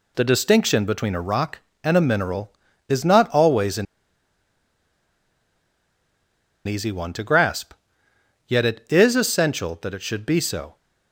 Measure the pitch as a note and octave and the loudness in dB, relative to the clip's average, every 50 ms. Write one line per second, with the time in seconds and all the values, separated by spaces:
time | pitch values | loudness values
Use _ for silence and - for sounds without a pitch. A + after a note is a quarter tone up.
0 | _ _ _ - B2 A#2+ B2+ - - - G#3+ A3+ G#3+ - - A2+ G#2 G2 G#2+ - | _ _ _ -2 2 2 2 0 2 4 2 4 4 2 0 0 0 -2 -4 -4
1 | - G#2+ F#2 F2 F2 F#2+ G#2 A#2+ D3+ - - - _ _ _ _ - D#3 E3+ F3+ | -4 -4 -4 -4 -4 -2 -2 -2 -2 -4 -8 -20 _ _ _ _ -2 0 2 2
2 | E3+ C3 A2 G2+ G2 F2+ F2+ F#2+ G#2 - _ _ _ _ _ _ _ - C3+ B2 | 2 2 0 0 -2 -4 -4 -6 -8 -10 _ _ _ _ _ _ _ -4 -4 -2
3 | C#3 E3+ F#3+ A3 A#3 - - D3 D#3+ E3 C#3 G#2+ G2+ G2+ F#2+ A2 G2+ _ _ _ | 2 4 4 4 4 4 2 2 4 4 4 2 0 -2 -4 -6 -8 _ _ _
4 | _ _ _ _ _ _ _ _ _ _ _ _ _ _ _ _ _ _ _ _ | _ _ _ _ _ _ _ _ _ _ _ _ _ _ _ _ _ _ _ _
5 | _ _ _ _ _ _ _ _ _ _ _ _ _ _ _ _ _ _ _ _ | _ _ _ _ _ _ _ _ _ _ _ _ _ _ _ _ _ _ _ _
6 | _ _ _ _ _ _ _ _ _ _ _ _ _ G2+ G#2 G2+ G2+ A2+ G2 F2+ | _ _ _ _ _ _ _ _ _ _ _ _ _ -6 -6 -4 -4 -6 -6 -6
7 | E2+ E2+ E2+ - G#2+ - D3+ E3 E3+ G2+ - - - _ - _ _ _ _ _ | -8 -8 -8 -10 -4 0 2 2 2 0 -2 -8 -12 _ -20 _ _ _ _ _
8 | _ _ _ _ _ _ _ _ _ _ B2 A#2+ A#2 A#2 A2+ - _ _ D3+ E3+ | _ _ _ _ _ _ _ _ _ _ 0 2 2 2 -2 -4 _ _ 4 4
9 | G#3+ B3 A#3+ B3+ A#3 - - - E3 D3+ C3 - G2+ E2 E2 - - G2 F#2 F#2 | 4 4 4 0 -2 0 0 0 0 0 0 -4 -6 -8 -8 -8 -10 -10 -10 -10
10 | - - A2+ G#2 G#2+ C#3 D#3 E3 - - - E2 C#2+ D2+ _ _ _ _ _ _ | -8 -8 -8 -6 -4 -2 -2 -2 -2 -4 -8 -8 -10 -12 _ _ _ _ _ _
11 | _ _ | _ _